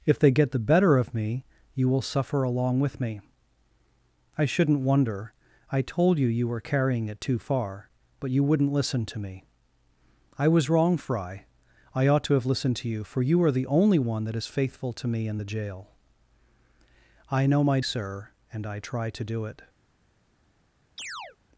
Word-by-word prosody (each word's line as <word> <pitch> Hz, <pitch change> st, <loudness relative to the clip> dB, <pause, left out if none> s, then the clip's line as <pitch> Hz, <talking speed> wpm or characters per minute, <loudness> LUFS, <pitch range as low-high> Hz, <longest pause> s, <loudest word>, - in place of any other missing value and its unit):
If 150 Hz, -, +4 dB
they 145 Hz, -3 st, +7 dB
get 140 Hz, 0 st, +3 dB
the 130 Hz, -, -1 dB
better 155 Hz, -, +6 dB
of 125 Hz, 0 st, -1 dB
me 115 Hz, +3 st, -3 dB, 0.3 s
you 130 Hz, -2 st, +1 dB
will 130 Hz, +1 st, +2 dB
suffer 135 Hz, +1 st, -1 dB
along 125 Hz, 0 st, 0 dB
with 140 Hz, -1 st, -1 dB
me." 110 Hz, -5 st, -5 dB, 1.1 s
"I 150 Hz, -, +2 dB
shouldn't 150 Hz, +2 st, +2 dB
wonder. 130 Hz, -6 st, +1 dB, 0.4 s
I 135 Hz, -, +1 dB
told 180 Hz, +3 st, +2 dB
you 135 Hz, -3 st, +2 dB
you 120 Hz, +1 st, 0 dB
were 120 Hz, 0 st, -4 dB
carrying 130 Hz, -1 st, 0 dB
it 105 Hz, -1 st, -9 dB
too 130 Hz, -, -1 dB
far, 110 Hz, -6 st, -4 dB, 0.3 s
but 135 Hz, -, -5 dB
you 135 Hz, +2 st, +3 dB
wouldn't 140 Hz, -1 st, +2 dB
listen 135 Hz, -4 st, 0 dB
to 110 Hz, +2 st, -9 dB
me." 95 Hz, -2 st, -11 dB, 0.9 s
"I 145 Hz, -, +2 dB
was 160 Hz, -2 st, +4 dB
wrong, 165 Hz, +2 st, +4 dB
Fry. 100 Hz, -, -6 dB, 0.5 s
I 130 Hz, +1 st, +2 dB
ought 145 Hz, +1 st, +4 dB
to -, -, +2 dB
have 130 Hz, -3 st, +2 dB
listened 130 Hz, -1 st, 0 dB
to 120 Hz, 0 st, -5 dB
you, 110 Hz, -1 st, -4 dB
for 110 Hz, +6 st, -4 dB
you 165 Hz, +8 st, +3 dB
are 155 Hz, -, +5 dB
the 130 Hz, 0 st, -1 dB
only 175 Hz, +6 st, +5 dB
one 115 Hz, -4 st, -2 dB
that 110 Hz, +1 st, -5 dB
is 115 Hz, -, -4 dB
faithful 130 Hz, -2 st, -3 dB
to 110 Hz, +4 st, -7 dB
me 115 Hz, -2 st, -2 dB
in 105 Hz, 0 st, -5 dB
the 105 Hz, -1 st, -8 dB
jail." 105 Hz, -2 st, -7 dB, 1.4 s
"I 135 Hz, 0 st, +2 dB
know 145 Hz, +1 st, +4 dB
my 140 Hz, -2 st, +3 dB
sir, 100 Hz, -4 st, -5 dB, 0.2 s
and 110 Hz, -2 st, -8 dB
I 105 Hz, -1 st, -7 dB
try 115 Hz, +2 st, -5 dB
to 110 Hz, +3 st, -8 dB
do 115 Hz, 0 st, -5 dB
it." 110 Hz, -, -12 dB
130 Hz, 185 wpm, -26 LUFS, 110-140 Hz, 1.4 s, they